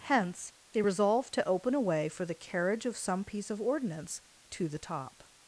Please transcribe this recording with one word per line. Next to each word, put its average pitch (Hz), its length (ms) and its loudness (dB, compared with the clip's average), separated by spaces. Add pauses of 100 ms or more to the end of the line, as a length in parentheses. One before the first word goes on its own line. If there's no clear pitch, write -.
Hence 196 480 2 (200)
they 226 80 2
resolved 208 540 4
to 214 140 0
open 190 280 2
a 294 60 2
way 160 280 2
for 180 160 -4
the 165 100 -4
carriage 190 500 -2
of 233 120 -2
some 190 280 -2
piece 208 260 -8
of 208 100 -4
ordnance 208 600 -4 (300)
to 170 180 -2
the 147 100 -6
top. 139 440 -8 (240)